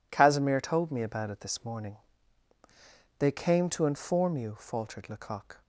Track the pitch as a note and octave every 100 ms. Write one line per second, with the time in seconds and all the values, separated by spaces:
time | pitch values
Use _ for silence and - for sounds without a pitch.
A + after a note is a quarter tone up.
0 | _ - C#3+ C#3+ C#3 C3+ - E3 E3+ C3
1 | A2 A2 G#2+ G2 - - A#2 A2+ G#2+ G2+
2 | _ _ _ _ _ _ - - - -
3 | _ _ C#3+ C#3 - F3 F3 - D3+ C#3+
4 | - F3 F3+ D3+ A2 G#2+ - A#2 G#2+ -
5 | - G#2+ - G#2 - -